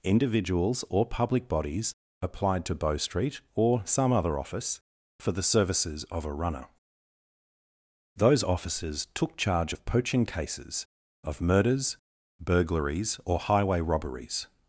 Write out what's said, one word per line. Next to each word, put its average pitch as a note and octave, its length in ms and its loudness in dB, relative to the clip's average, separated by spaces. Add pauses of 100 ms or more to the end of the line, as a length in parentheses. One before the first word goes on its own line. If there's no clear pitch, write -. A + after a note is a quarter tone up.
Individuals G#2 840 2
or G2 160 2
public A#2+ 420 -2
bodies D#2 460 -2 (300)
applied F#2 420 -2
to F2+ 100 -2
Bow D2+ 220 0
Street, G#2 440 -4 (140)
or A#2 300 4
some C3 260 2
other E2+ 260 2
office, - 420 -6 (400)
for - 120 0
the F#2 120 -2
services F2+ 680 2
of D#2+ 140 -4
a D2+ 80 -4
runner. D#2 340 -2 (1500)
Those A#2+ 280 6
officers E2+ 720 -4
took - 220 -4
charge E2+ 380 0
of - 160 -8
poaching B2 400 0
cases, - 600 -8 (380)
of - 180 -6
murders, G#2+ 560 2 (440)
burglaries, E2+ 840 0
or F2 140 0
highway G2 420 2
robberies. D2+ 680 -4 (220)